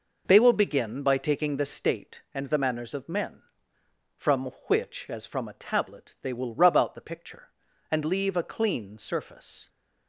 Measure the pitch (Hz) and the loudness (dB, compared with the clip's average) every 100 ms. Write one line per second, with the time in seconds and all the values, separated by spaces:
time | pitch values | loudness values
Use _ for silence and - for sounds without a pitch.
0 | _ _ - 196 240 190 180 139 110 127 | _ _ 6 8 8 4 2 2 -2 -2
1 | 139 135 - 143 151 139 139 - 170 110 | 0 2 0 0 0 0 0 2 0 -2
2 | - - _ 139 139 147 135 120 120 139 | -8 -20 _ -8 -2 0 0 -2 -6 -8
3 | - 190 131 69 _ _ _ _ _ _ | -6 -6 -6 -10 _ _ _ _ _ _
4 | _ _ - 135 135 - - 151 98 - | _ _ 0 0 -2 -10 0 0 0 -10
5 | - 113 - 139 113 - - 208 - 101 | -8 -6 -4 -4 -6 -12 -4 -4 -4 -12
6 | - - 131 120 123 113 175 143 120 - | -20 -8 -6 -4 -6 4 6 6 2 -4
7 | - 165 - - - _ _ _ _ 156 | -12 -12 -12 -16 -20 _ _ _ _ -2
8 | 151 190 196 175 165 - 220 143 98 110 | 0 0 0 -2 -4 -4 -2 -2 -8 -10
9 | - 165 - - - - - _ _ _ | -6 -6 -6 -8 -4 -2 -4 _ _ _